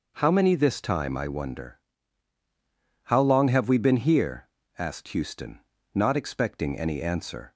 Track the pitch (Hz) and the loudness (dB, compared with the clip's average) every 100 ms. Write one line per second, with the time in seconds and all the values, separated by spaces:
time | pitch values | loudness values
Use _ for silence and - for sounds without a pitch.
0 | _ - 151 190 190 170 139 - - 87 | _ -2 2 4 4 4 2 0 -2 -2
1 | 69 65 71 71 69 64 62 - _ _ | -2 -4 -4 -6 -6 -8 -12 -18 _ _
2 | _ _ _ _ _ _ _ _ _ _ | _ _ _ _ _ _ _ _ _ _
3 | - 120 135 131 139 131 113 127 107 127 | 0 2 4 4 4 2 2 2 4 2
4 | 131 156 78 62 _ _ _ - 85 - | 2 2 0 -6 _ _ _ -8 -8 -8
5 | - 90 71 - 55 58 _ _ _ 98 | -6 -4 -4 -8 -14 -14 _ _ _ 0
6 | 107 143 - - 117 - 73 69 80 71 | 2 0 -4 -4 -4 -2 -4 -2 -4 -2
7 | 82 87 - 58 - | -4 -4 -6 -14 -14